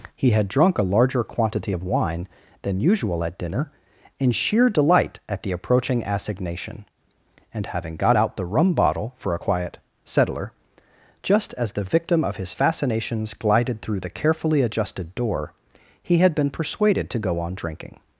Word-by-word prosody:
He 130 - +3
had 105 -2 +2
drunk 155 - +4
a 105 - +3
larger 120 +6 +3
quantity 110 -4 -2
of 90 -2 -3
wine 85 -1 -1 0.4
than 95 0 -2
usual 105 - +1
at 85 +3 -6
dinner, 130 - -4 0.5
in 130 -2 +3
sheer 235 - +4
delight 175 -1 +3
at 105 -2 -5
the 95 - -4
approaching 120 +6 +1
assignation, 100 -4 -3 0.7
and - - -5
having 80 0 -6
got - - +4
out - - +2
the - - -4
rum 160 - +2
bottle 120 -4 +1
for 85 - -3
a 85 - -4
quiet 90 -2 -3 0.3
"settler" - - +1 0.7
just 210 +2 +2
as 120 -5 -2
the 105 - -3
victim 165 - +1
of - - -3
his 95 -3 0
fascinations 115 -7 0
glided 115 +2 +1
through 105 -3 -3
the 90 -1 -8
carefully 155 -1 +1
adjusted 105 -6 -3
door, 105 -11 -3 0.5
he 175 - +3
had 180 -3 +4
been 140 -2 +1
persuaded 205 +7 +1
to 120 - -2
go 90 -6 -2
on 85 +2 -5
drinking. 85 -4 -9
110 Hz, 170 wpm, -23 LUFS, 95-145 Hz, 0.7 s, drunk